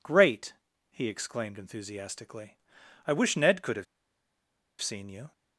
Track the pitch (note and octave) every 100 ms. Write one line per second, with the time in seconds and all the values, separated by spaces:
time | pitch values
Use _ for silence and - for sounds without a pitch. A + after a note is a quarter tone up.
0 | - E3+ F3+ G#2+ - - _ _ _ -
1 | A#2+ G2 - A#2+ G#2+ G2+ F#2+ A2 G2+ G2+
2 | G2 - A2+ A2+ G#2+ _ _ - - -
3 | - D3 A#3+ D3+ D3+ G3 - A2 - _
4 | _ _ _ _ _ _ _ - - G#2
5 | G2 G2 D3 _ _